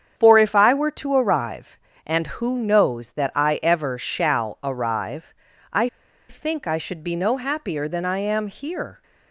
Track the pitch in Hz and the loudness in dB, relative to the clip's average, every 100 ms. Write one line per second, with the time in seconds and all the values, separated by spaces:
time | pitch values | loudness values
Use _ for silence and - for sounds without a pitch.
0 | _ _ 226 220 214 208 214 277 302 - | _ _ 8 8 6 4 4 4 -2 -4
1 | 277 277 220 151 117 76 - - _ _ | 0 0 2 0 -2 -8 -14 -20 _ _
2 | - 165 156 - 233 254 214 214 165 120 | -4 -4 -4 -4 -4 -2 2 4 4 0
3 | 120 - 139 - 151 151 165 170 147 123 | -8 -4 -2 0 0 2 0 0 -2 -4
4 | - - 160 131 110 - 139 123 117 110 | -6 -2 0 0 -2 -6 -6 -2 -2 -2
5 | 98 143 - _ _ _ _ - 240 _ | -4 -8 -14 _ _ _ _ -2 -2 _
6 | _ _ _ - 311 320 - 160 - 165 | _ _ _ -8 -6 -4 -4 -4 -4 -8
7 | 160 170 190 254 254 302 - 151 151 170 | -6 -2 -2 -2 -4 -6 -4 -4 -4 -4
8 | 180 190 208 214 208 - 285 349 117 95 | -2 -2 -2 -2 -4 -8 -8 -8 -8 -12
9 | _ _ _ | _ _ _